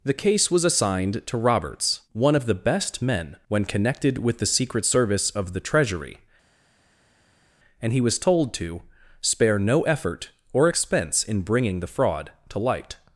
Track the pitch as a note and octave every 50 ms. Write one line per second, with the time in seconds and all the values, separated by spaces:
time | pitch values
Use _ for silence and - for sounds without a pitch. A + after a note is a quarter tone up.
0 | _ C#3 C#3 - - G3+ G#3+ G3+ - - E3+ F3+ E3 F3 - - A2+ G2+ F#2+ F#2
1 | F#2 G2 G2+ - - - - A#2 A2+ B2 A#2+ G2+ D#2+ C#2+ A1+ - - - - -
2 | _ _ _ A2 B2 D3 D3 D3 B2 A#2 G2+ F#2 - A#2 D3+ G3 - - - -
3 | B2+ B2+ B2 F2+ E2 C#2+ D#2 - _ _ G#2 G#2+ G2+ - - G2 G2+ A#2+ C#3+ -
4 | - C#3 B2+ - - A#2+ A2+ - A2 - - - C3 A#2+ - A2+ - - - B2+
5 | B2 G2+ G2+ G2 - - - G#2 F#2+ F2+ F2+ F#2 - - - D3+ D3 G#2+ F#2+ E2
6 | C#2+ - - - _ _ _ _ _ _ _ _ _ _ _ _ _ _ _ _
7 | _ _ _ _ _ _ _ _ _ _ _ _ _ _ _ _ A#2 A2+ A#2+ C3
8 | A#2+ A2+ - - - F#3 F3+ E3+ D3+ A#2 - - E2+ E2+ E2+ F2 - - _ _
9 | - - - - - - - - A#2+ A2 G#2 G2+ G2 G#2+ B2+ E3 - - D#3 C#3
10 | - F2+ E2+ - - - _ _ _ _ - B2 D3+ E3+ E3 - - - G3+ D#3
11 | F2+ D2+ - - - - A2 G2+ F2 F#2+ A2 B2 C3 G#2 F#2 F2+ F2 - - -
12 | C3 G#2 D#2+ D2 D2+ - - _ _ - - G2+ G#2+ B2+ G#2+ D2+ - - - -
13 | _ _ _